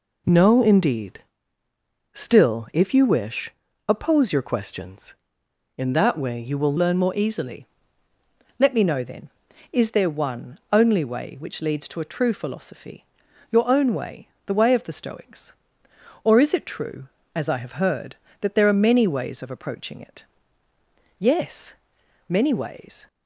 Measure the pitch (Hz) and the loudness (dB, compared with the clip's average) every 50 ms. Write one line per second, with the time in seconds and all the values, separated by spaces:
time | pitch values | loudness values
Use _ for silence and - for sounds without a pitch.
0 | _ _ _ _ _ 185 175 170 180 208 226 254 233 226 202 196 165 147 120 113 | _ _ _ _ _ 4 4 6 6 6 6 6 6 6 4 4 4 2 -2 -2
1 | 107 92 _ - _ _ _ _ _ _ _ _ _ _ _ _ _ _ _ _ | -6 -12 _ -20 _ _ _ _ _ _ _ _ _ _ _ _ _ _ _ _
2 | _ _ _ - - - 233 220 160 120 107 117 110 - - 156 196 - - 262 | _ _ _ -14 -2 4 6 6 6 6 2 -4 -8 -4 0 0 0 2 4 2
3 | 269 240 175 120 101 117 - - - - _ _ _ _ _ _ _ - 208 - | 4 4 2 0 0 -4 -8 -10 -12 -12 _ _ _ _ _ _ _ -2 -2 -2
4 | - - 320 302 262 196 - 139 - - - 104 104 - - - 92 92 95 - | 0 0 2 2 2 0 -2 -4 -2 -4 -6 -6 -6 -10 -12 -12 -12 -12 -16 -20
5 | - - - _ _ _ _ _ _ _ _ _ _ _ _ - 131 127 127 151 | -20 -20 -20 _ _ _ _ _ _ _ _ _ _ _ _ -6 -4 -2 0 2
6 | 185 233 - 165 135 123 120 120 117 123 143 143 147 147 143 170 175 175 175 180 | 0 0 0 -2 -6 -6 -6 -6 -6 -6 -4 -2 -2 -2 0 0 0 0 0 0
7 | 185 185 - 202 208 220 208 - 135 127 - - - _ _ _ _ _ _ _ | 0 -2 -2 -2 -4 -4 -4 -6 -8 -8 -10 -16 -18 _ _ _ _ _ _ _
8 | _ _ _ _ _ _ _ _ _ _ _ _ 254 262 254 240 202 175 147 131 | _ _ _ _ _ _ _ _ _ _ _ _ 0 2 2 2 0 0 0 -2
9 | 123 120 - - - - _ _ _ _ _ - - _ - 247 226 220 - 214 | -6 -8 -12 -16 -16 -20 _ _ _ _ _ -20 -20 _ 0 0 0 2 2 0
10 | 190 170 147 147 151 135 120 120 - 120 143 - _ _ - 214 233 233 220 185 | 0 0 -2 -4 -4 -4 -6 -10 -12 -16 -18 -20 _ _ 4 4 4 4 2 0
11 | 147 117 123 120 120 - - 135 151 - - - 165 156 151 147 - - - 170 | 0 -4 -6 -10 -10 -12 -12 -12 -12 -12 -10 -6 -4 -4 -4 -4 -6 -10 -8 -10
12 | 156 _ - - 254 240 208 - - 139 127 - - - - - - - - - | -10 _ -4 -2 0 -2 0 -2 -6 -8 -8 -10 -14 -20 -20 -18 -18 -18 -18 -18
13 | _ _ _ _ _ _ _ _ _ _ - 226 - - 254 285 285 254 202 147 | _ _ _ _ _ _ _ _ _ _ 0 0 2 4 2 2 2 0 0 -2
14 | - - - - - _ _ _ _ - 202 202 226 247 262 233 - - 156 - | -6 -8 -12 -16 -20 _ _ _ _ -4 0 2 2 2 2 0 0 -6 -12 -10
15 | - 135 - - - _ - - - - _ _ _ _ _ _ _ _ _ _ | -10 -12 -12 -14 -18 _ -20 -20 -20 -20 _ _ _ _ _ _ _ _ _ _
16 | - - - - _ 226 220 233 285 294 - 294 - - - - 139 - - 127 | -20 -20 -20 -2 _ 4 6 6 6 4 2 -4 -4 -8 -10 -10 -10 -10 -10 -14
17 | 135 - _ _ _ _ _ 165 147 165 147 123 117 123 - 139 190 190 151 117 | -16 -18 _ _ _ _ _ -4 -2 -2 -4 -4 -6 -12 -6 -2 0 0 0 -2
18 | 110 120 - _ _ _ _ _ - 202 _ 220 208 208 202 202 208 226 247 247 | -8 -14 -18 _ _ _ _ _ -6 -2 _ 4 4 4 4 4 4 4 4 4
19 | 226 185 143 131 127 127 123 - 135 123 131 - - 143 120 - - - - - | 2 2 0 -2 -6 -6 -8 -10 -10 -12 -12 -10 -8 -10 -10 -10 -12 -14 -14 -14
20 | - _ _ - - _ _ _ _ _ _ _ _ _ _ _ _ _ _ _ | -18 _ _ -20 -20 _ _ _ _ _ _ _ _ _ _ _ _ _ _ _
21 | _ _ _ _ 180 233 302 359 135 - - - - - - _ _ _ _ _ | _ _ _ _ 2 2 2 2 -2 -6 -12 -18 -20 -20 -20 _ _ _ _ _
22 | _ _ _ _ _ _ 170 190 247 311 254 151 117 - - - - - - - | _ _ _ _ _ _ 0 0 0 0 0 -2 -4 -8 -10 -18 -20 -20 -20 -20
23 | - _ _ _ _ | -20 _ _ _ _